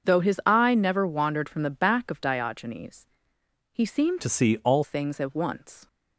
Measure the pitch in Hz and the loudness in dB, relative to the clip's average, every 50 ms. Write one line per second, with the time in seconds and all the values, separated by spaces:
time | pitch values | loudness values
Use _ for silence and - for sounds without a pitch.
0 | _ 185 180 180 170 202 196 - - 196 214 226 240 247 247 226 196 180 185 196 | _ 4 2 4 4 2 -2 2 2 4 4 4 4 4 2 2 2 0 0 0
1 | 196 180 151 151 147 151 151 151 151 - - 160 151 143 139 - 180 196 226 247 | -2 -2 0 -2 -2 0 0 -2 -4 -4 -4 -4 -4 -4 -2 0 0 2 2 0
2 | - - 156 - - 139 131 123 120 117 113 - - 113 113 80 90 - - - | -2 -8 -10 -6 -4 -4 -2 -2 -4 -6 -6 -8 -12 -12 -12 -12 -14 -16 -18 -20
3 | _ _ _ _ _ _ _ _ _ _ _ _ _ _ _ - 233 196 - - | _ _ _ _ _ _ _ _ _ _ _ _ _ _ _ -2 -2 -2 0 0
4 | 294 339 370 349 - - - - 131 110 113 110 - 123 131 147 143 - - 147 | 0 0 0 -2 -4 -4 0 2 2 2 2 2 2 2 2 2 0 -2 -4 -6
5 | 143 143 147 - 143 135 - 156 170 143 - - - - - - - _ _ _ | -4 -4 -4 -4 -6 -6 -4 -4 -4 -4 -6 -8 -14 -20 -20 -20 -20 _ _ _
6 | _ _ _ | _ _ _